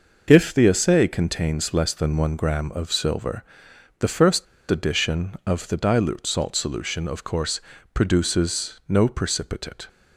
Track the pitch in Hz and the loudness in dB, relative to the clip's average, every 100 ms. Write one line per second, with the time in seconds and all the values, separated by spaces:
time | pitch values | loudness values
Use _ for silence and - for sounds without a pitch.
0 | _ _ - 156 - - 110 92 - 175 | _ _ 6 6 8 4 4 4 2 4
1 | 107 - 85 - 82 78 - 82 80 - | 2 0 -2 -2 -2 -2 -2 0 -2 -2
2 | 78 78 78 78 80 76 76 85 82 - | -2 0 -2 0 -2 -2 -4 -6 -4 -2
3 | 76 73 64 - _ - - - _ _ | -2 -4 -6 -8 _ -20 -20 -20 _ _
4 | 107 - 170 - _ _ - 85 78 - | -4 4 2 2 _ _ -4 -2 0 -2
5 | - 82 90 - - 90 - 85 104 120 | -2 -2 -4 -8 -4 -4 -2 -2 0 2
6 | 90 - - - - - 78 60 - - | 0 -4 -4 -4 -4 -4 -6 -6 -6 -6
7 | 80 76 - 85 76 - - - _ - | -6 -8 -6 -4 -4 -6 -12 -20 _ -2
8 | 95 90 82 90 85 - - - - 98 | 2 2 2 0 0 -4 -8 -14 -2 2
9 | 117 - 90 - - - - - - _ | 2 0 -4 -4 -6 -10 -10 -14 -20 _
10 | _ | _